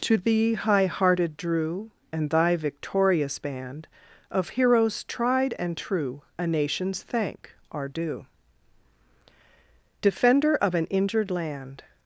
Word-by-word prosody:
To 225 - +3
thee, 225 +3 +2
high 205 -3 +3
hearted 180 -4 +2
Drew! 170 +5 -3 0.2
And 155 -2 -2
thy 165 +3 +4
victorious 155 0 0
band 140 +2 -8 0.5
Of 185 -2 -1
heroes 240 -3 +3
tried 255 +1 0
and 175 -1 -3
true 145 - -4 0.2
A 175 - -2
nation's 165 +4 -1
thank 220 -8 -4 0.2
are 140 -2 -5
due. 165 +2 -5 1.7
Defender 250 - +4
of 200 -9 +1
an 165 -1 +2
injured 195 +1 0
land! 140 -6 -6
180 Hz, 120 wpm, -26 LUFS, 155-215 Hz, 1.7 s, thy